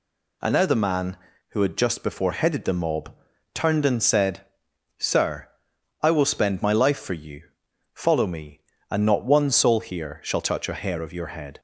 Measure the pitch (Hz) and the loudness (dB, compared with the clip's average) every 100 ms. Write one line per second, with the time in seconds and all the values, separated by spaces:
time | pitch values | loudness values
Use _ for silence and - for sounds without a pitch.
0 | _ _ _ _ 104 143 185 120 101 92 | _ _ _ _ 0 2 2 2 2 0
1 | 92 92 - _ _ 107 98 - 120 - | -2 -6 -16 _ _ 0 0 2 -2 0
2 | 104 - 92 87 156 143 101 90 85 78 | -6 -2 -2 2 0 0 -2 -2 -2 -4
3 | - - _ _ _ - 160 156 143 123 | -8 -20 _ _ _ -2 0 2 2 2
4 | - 107 98 87 _ _ _ _ _ _ | 2 2 2 -2 _ _ _ _ _ _
5 | - 160 92 76 - _ _ _ _ _ | -2 0 0 -4 -12 _ _ _ _ _
6 | 156 160 139 - 101 95 104 107 135 143 | 2 4 2 2 0 2 0 2 2 0
7 | - 85 76 76 - _ _ _ _ - | -6 -8 -8 -14 -16 _ _ _ _ -4
8 | 170 147 104 82 76 73 _ _ _ 101 | 0 2 2 -2 -8 -18 _ _ _ 0
9 | 107 98 120 147 147 127 127 113 - 90 | 2 2 4 2 4 2 2 2 -2 -8
10 | 76 73 - 85 - 80 - 85 101 85 | -8 -10 -4 -4 -2 -4 -4 -6 -4 -4
11 | 80 87 80 82 71 71 | -6 -8 -8 -10 -12 -14